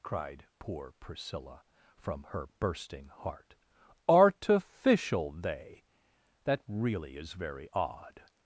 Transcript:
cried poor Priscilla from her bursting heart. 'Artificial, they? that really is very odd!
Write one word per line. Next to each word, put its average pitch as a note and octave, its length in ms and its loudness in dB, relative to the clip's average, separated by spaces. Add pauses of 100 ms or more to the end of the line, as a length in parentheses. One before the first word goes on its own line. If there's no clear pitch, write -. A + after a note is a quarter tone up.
cried D2 420 -8 (140)
poor C#2+ 400 -10
Priscilla C2+ 640 -12 (320)
from D2 340 -6
her D2+ 180 -6 (120)
bursting F#2+ 480 -4
heart. - 480 -12 (540)
'Artificial, F#3 1200 6
they? D#2+ 520 -8 (600)
that C#3 240 0
really G2+ 500 -2
is D#2+ 160 -12
very D2+ 400 -8
odd! C#2 500 -4 (220)